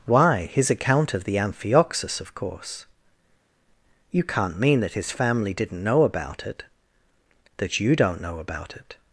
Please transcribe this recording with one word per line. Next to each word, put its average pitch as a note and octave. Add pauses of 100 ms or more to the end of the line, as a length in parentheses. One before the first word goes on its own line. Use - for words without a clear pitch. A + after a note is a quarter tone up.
"Why, A#2+
his C3
account C#3
of F2+
the G2
amphioxus, G2+
of -
course! - (1200)
You F3+
can't F#2
mean C3+
that F#2+
his G2
family A#2
didn't F#2
know B2+
about D#2+
it - (920)
that -
you A#2+
don't G2
know E2
about D#2+
it? - (160)